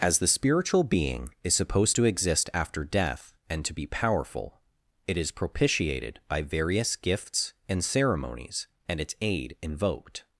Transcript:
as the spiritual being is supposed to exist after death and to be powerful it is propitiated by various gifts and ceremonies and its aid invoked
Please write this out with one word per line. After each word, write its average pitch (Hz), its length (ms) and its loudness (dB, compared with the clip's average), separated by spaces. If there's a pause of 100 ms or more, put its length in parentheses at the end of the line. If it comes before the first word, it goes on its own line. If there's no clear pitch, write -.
as 90 160 4
the - 120 2
spiritual 175 560 4
being 67 480 0 (120)
is 90 100 2
supposed - 440 2
to 120 80 4
exist 92 500 2
after 80 300 -4
death 78 500 -2 (160)
and 78 160 -4
to 78 80 -6
be 73 140 -6
powerful 71 720 -2 (480)
it 92 80 0
is 82 160 -2
propitiated 71 960 0
by 76 140 -2
various 82 540 0
gifts - 580 -4 (120)
and 92 160 0
ceremonies 69 880 -2 (220)
and 82 100 -2
its - 220 -6
aid 87 400 -2
invoked 78 640 -4 (140)